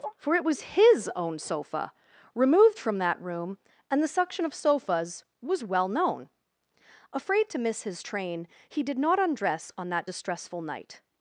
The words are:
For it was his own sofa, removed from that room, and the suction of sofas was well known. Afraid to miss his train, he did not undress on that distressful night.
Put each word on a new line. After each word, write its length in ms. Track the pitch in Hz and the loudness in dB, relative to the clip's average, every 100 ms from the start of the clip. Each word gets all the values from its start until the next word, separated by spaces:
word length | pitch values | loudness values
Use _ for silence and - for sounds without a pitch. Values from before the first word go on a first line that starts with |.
| 554 - | -10 -6
For 180 | 285 | 0
it 80 | 339 | 0
was 180 | 302 294 | 0 -4
his 480 | - - 453 339 190 | -2 6 8 8 2
own 240 | - 165 160 | -4 -4 -6
sofa, 520 | - 156 147 156 - _ _ - - | -4 -6 -4 -6 -6 _ _ -20 -12
removed 440 | 226 262 339 440 - | 2 4 8 6 6
from 180 | 233 196 | -4 0
that 220 | 180 - | 0 -2
room, 360 | 180 170 170 196 _ _ _ | -6 -6 -8 -10 _ _ _
and 120 | 277 | 0
the 60 | 311 | 2
suction 380 | - 359 - | 0 -2 -2
of 80 | 330 | -4
sofas 720 | - 302 285 - 170 170 - _ _ | 0 2 2 0 -2 -2 -10 _ _
was 220 | 247 359 | -4 -4
well 240 | 214 185 185 | 0 0 0
known. 420 | 240 349 127 123 _ _ _ _ _ _ - _ | 0 0 -2 -10 _ _ _ _ _ _ -20 _
Afraid 360 | - - 403 427 | -10 0 0 0
to 80 | 262 | -2
miss 260 | 233 220 | -4 -4
his 200 | 220 175 | -8 -10
train, 460 | - 202 185 170 170 - _ | -8 -6 -4 -6 -8 -18 _
he 160 | - | -4
did 160 | 247 247 | -2 0
not 200 | 302 381 | 2 2
undress 520 | 370 285 196 160 - - | 0 0 0 -2 -6 -10
on 120 | 180 | -4
that 180 | 175 | -4
distressful 560 | 175 180 - 170 - 175 | -4 -8 -6 -6 -8 -8
night. 400 | 160 123 - - _ _ | -8 -10 -12 -20 _ _